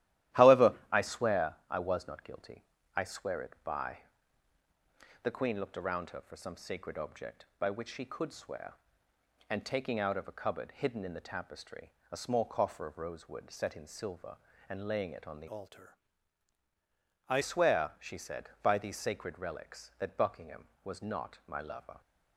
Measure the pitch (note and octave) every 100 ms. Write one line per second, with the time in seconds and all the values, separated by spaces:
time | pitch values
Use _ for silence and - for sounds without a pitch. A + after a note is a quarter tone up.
0 | _ _ _ - B2+ B2+ A2+ - - G#2+
1 | - - A#2 G2 D#2+ - _ F#2 F2+ F2+
2 | - C#2+ - - - - _ _ _ -
3 | - - G2+ E2+ B1+ - - D2 C2 -
4 | - _ _ _ _ _ _ _ _ _
5 | - - A#2+ - B2+ G#2 F#2+ - F2+ F2+
6 | E2+ C#2 - E2 F#2+ F2 - F2+ - D2+
7 | D2+ - A#1+ - - _ G2+ G2+ A#2 -
8 | B2 - D#3+ - - C2+ G1+ - _ _
9 | _ _ _ _ _ G#2 - C3 C3 A2+
10 | G2 F#2+ E2+ - A2 D#2+ A#1 - C#3 A#2
11 | F#2 E2 - F#2+ - D2+ - - - _
12 | _ F2 - B2 A2 - G2+ - E2 D2
13 | E2 E2 - - - - G2 - D2+ -
14 | G#2+ E2+ - - _ - - G2 G2+ G#2+
15 | F#2 A#1 - D2+ D#2+ G#2+ F#2+ - F#2 _
16 | _ _ _ _ _ _ _ _ _ _
17 | _ _ - C3+ C#3 E3+ E3 F#2+ D2+ -
18 | - F2+ - B1+ - - G#2 G#2 G#2 F#2
19 | A#2 G#2 F2+ E2+ F2+ D2+ - - - _
20 | F#2+ - G#2 - E2 - C#2+ _ G2 F2+
21 | G#2 F#2+ - - - D2 D2+ - - -
22 | _ _ _